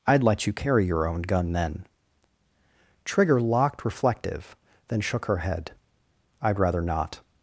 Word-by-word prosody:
"I'd 135 Hz, 0 st, +6 dB
let 110 Hz, -3 st, +3 dB
you 105 Hz, -, +1 dB
carry 120 Hz, -3 st, +2 dB
your 80 Hz, -2 st, 0 dB
own 85 Hz, +1 st, -4 dB
gun 90 Hz, -1 st, -1 dB
then." 85 Hz, -3 st, -3 dB, 1.2 s
Trigger 165 Hz, -10 st, +4 dB
locked 120 Hz, +5 st, +1 dB
reflective, -, -, -2 dB, 0.3 s
then 110 Hz, -3 st, -2 dB
shook 115 Hz, +3 st, -2 dB
her 105 Hz, -2 st, +1 dB
head. 85 Hz, -2 st, -5 dB, 0.7 s
"I'd 105 Hz, -2 st, 0 dB
rather 90 Hz, -2 st, +2 dB
not." 85 Hz, -2 st, -3 dB
100 Hz, 145 wpm, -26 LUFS, 85-120 Hz, 1.2 s, I'd